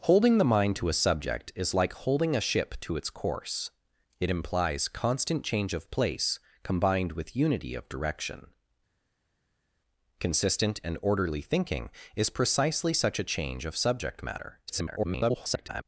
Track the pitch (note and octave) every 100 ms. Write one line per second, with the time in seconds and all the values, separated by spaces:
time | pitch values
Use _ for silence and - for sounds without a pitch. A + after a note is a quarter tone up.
0 | - F#3+ A#3+ A3+ D3+ G#2+ G2+ G2 F2 D#2
1 | F2+ D#2+ C2 A1+ - - F#2 F#2+ F#2 -
2 | - C#3 E3 C3 - - - - - D#2
3 | - - F#2+ C2 - - - _ _ _
4 | _ _ F2+ F2+ D#2+ F2+ E2+ D2 - -
5 | A2+ C3 - D#3+ - G#2+ G2 E2+ - -
6 | A2 C2 - - _ _ - F#2 F#2+ F#2+
7 | F2+ D#2 D#2+ A#2+ D#3 A#2 B1 B1 - -
8 | D2+ - - - - _ _ _ _ _
9 | _ _ _ _ _ _ _ _ _ _
10 | _ _ F2 E2 F#2+ - G#2 G#2 E2 E2
11 | G2+ G2 F2 D2+ - E3+ F3+ C#2 A#1 -
12 | - - G#2+ - B2 - D3 D#3 E3 E3
13 | A2 - F#2+ - C#2+ B1+ D#2+ - A#2+ B2+
14 | C#2+ - - - - - - - E2 -
15 | F2 F#2 A#2 B2 - - - -